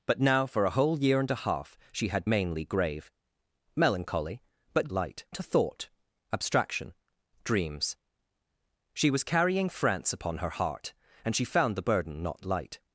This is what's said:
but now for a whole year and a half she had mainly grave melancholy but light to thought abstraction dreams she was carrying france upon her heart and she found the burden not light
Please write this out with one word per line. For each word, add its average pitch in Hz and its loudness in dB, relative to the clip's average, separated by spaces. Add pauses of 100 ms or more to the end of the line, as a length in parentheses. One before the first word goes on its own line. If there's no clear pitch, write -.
but 113 2
now 135 4
for 107 2
a 90 2
whole 151 2
year 135 4
and 135 0
a 123 -2
half 76 -4 (140)
she - -2
had 92 0
mainly 90 0
grave 78 -2 (600)
melancholy 92 0 (300)
but 156 0
light 92 -4
to - -10
thought - 0 (420)
abstraction - -2 (500)
dreams 82 -2 (960)
she 151 2
was 135 0
carrying 185 0
france 104 -2
upon 82 -4
her 82 -4
heart - -4 (320)
and 113 -2
she 127 0
found 120 0
the 95 -2
burden 82 0
not 85 -6
light 92 -4 (140)